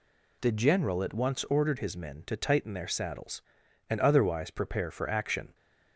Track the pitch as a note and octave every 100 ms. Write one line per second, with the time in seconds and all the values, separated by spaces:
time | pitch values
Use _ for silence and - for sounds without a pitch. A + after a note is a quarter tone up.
0 | _ _ _ _ B2 A2 B2 F#3+ A#2 F2+
1 | F#2+ A2 B2+ C3+ - C#3+ D3+ C3 G2 F2+
2 | D#2 C#2+ - A2 - D3 - F#2+ E2+ -
3 | F2+ D2 - - _ _ _ _ _ G#2+
4 | C#3 D3 G2 E2 D#2+ - G2+ G#2+ E2+ -
5 | - G#2+ - - - _ _ _ _